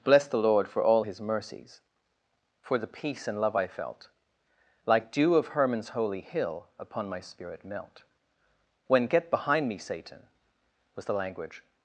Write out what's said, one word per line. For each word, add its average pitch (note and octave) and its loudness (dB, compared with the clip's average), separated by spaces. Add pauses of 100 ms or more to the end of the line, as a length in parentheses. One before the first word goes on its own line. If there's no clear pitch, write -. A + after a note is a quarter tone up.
Bless C#3+ 6
the - -2
Lord G#2+ 4
for - -4
all A2+ 4
his G#2 -8
mercies! G#2+ -8 (800)
for - 0
the A2 -4
peace - -8
and G#2 -4
love G#2+ 0
I F#2+ 0
felt, C#2+ -12 (760)
Like A2+ 2
dew D#3+ 4
of D3+ 2
Hermon's B2 0
holy G#2 -4
hill, F2+ -6 (140)
upon G#2+ -8
my F#2 -8
spirit F2 -16
melt; G2 -12 (840)
When B2 4
"Get E3 0
behind D3 0
me, G2+ -4
Satan!" - -12 (680)
was - -12
the A2 -2
language F#2+ -8 (220)